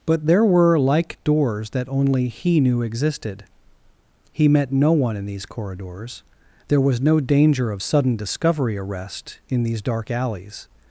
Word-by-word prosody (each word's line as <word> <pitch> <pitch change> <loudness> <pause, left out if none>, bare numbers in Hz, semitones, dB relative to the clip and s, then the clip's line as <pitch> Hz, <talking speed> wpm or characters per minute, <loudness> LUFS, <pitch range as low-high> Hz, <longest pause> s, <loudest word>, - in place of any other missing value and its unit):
But 160 -2 0
there 180 +8 +5
were 175 -4 +5
like 145 +5 0
doors 120 -9 0
that 125 -1 -4
only 135 -2 +1
he 160 +8 0
knew 125 -3 +2
existed. 115 -4 -4 0.9
He 155 -2 +2
met 145 -2 +2
no 140 +3 +3
one 130 -9 +1
in 100 -1 -7
these 100 0 -8
corridors, 95 +1 -11 0.5
there 145 -1 +3
was 135 -3 +1
no 155 +3 +3
danger 140 -4 +2
of 100 -1 -7
sudden 130 -1 +1
discovery 125 +2 -1
arrest 95 -2 -9
in 125 -2 -1
these 115 -1 -3
dark 115 +1 -5
alleys.... 110 -5 -6
130 Hz, 160 wpm, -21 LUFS, 110-150 Hz, 0.9 s, there